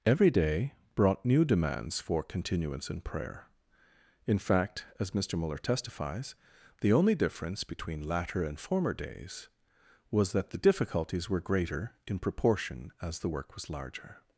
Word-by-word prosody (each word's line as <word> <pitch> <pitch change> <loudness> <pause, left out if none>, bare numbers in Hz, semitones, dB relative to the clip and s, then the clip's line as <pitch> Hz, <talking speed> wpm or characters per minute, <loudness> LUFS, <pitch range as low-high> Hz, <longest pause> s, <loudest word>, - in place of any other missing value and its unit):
Every 140 - +7
day 95 - +2 0.2
brought 95 +1 +4
new 135 +7 +7
demands 80 - +1
for - - -1
continuance 85 -6 -3
in - - -6
prayer. - - -8 0.7
In 105 - +3
fact, 95 -1 +1
as 100 -4 -3
Mister 100 -2 -1
Muller 80 -3 -3
testifies, 120 - -3 0.5
the 105 - +5
only 190 - +7
difference 95 - -1
between 75 -2 -8
latter 85 +2 -1
and 75 -2 -6
former 185 - 0
days - - -10 0.6
was 105 -2 +3
that 95 -1 0
the - - -6
difficulties 90 - +2
were 95 -3 +1
greater 95 +6 -2
in 100 - -2
proportion 65 -7 0
as 85 0 -6
the - - -2
work 75 -5 -5
was - - -9
larger. - - -10
95 Hz, 150 wpm, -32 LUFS, 80-115 Hz, 0.7 s, Every